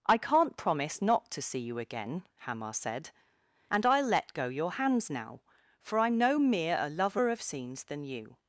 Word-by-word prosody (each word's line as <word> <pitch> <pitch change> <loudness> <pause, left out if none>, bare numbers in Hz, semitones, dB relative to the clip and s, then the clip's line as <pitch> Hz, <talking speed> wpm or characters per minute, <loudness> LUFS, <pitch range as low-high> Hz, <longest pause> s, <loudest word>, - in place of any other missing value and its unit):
"I 220 - +7
can't 310 +7 +3
promise 155 -3 -1
not 230 +2 +3
to 145 - -5
see 130 -1 -3
you 120 -1 -7
again," 120 - -7
Hamar 110 -3 -7
said, - - -5 0.6
"and 205 +3 +2
I'll 270 +2 +6
let 230 - +1
go 140 -6 -2
your 155 +8 -3
hands 265 -4 +1
now, - - -8 0.4
for 220 - -2
I'm 230 +1 +3
no 250 +5 +4
mere 205 - +3
a 145 - -1
lover 195 +9 +1
of 235 -1 -3
scenes 130 -2 -6
than 145 0 -8
you. 125 -6 -10
175 Hz, 190 wpm, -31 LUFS, -, 0.6 s, I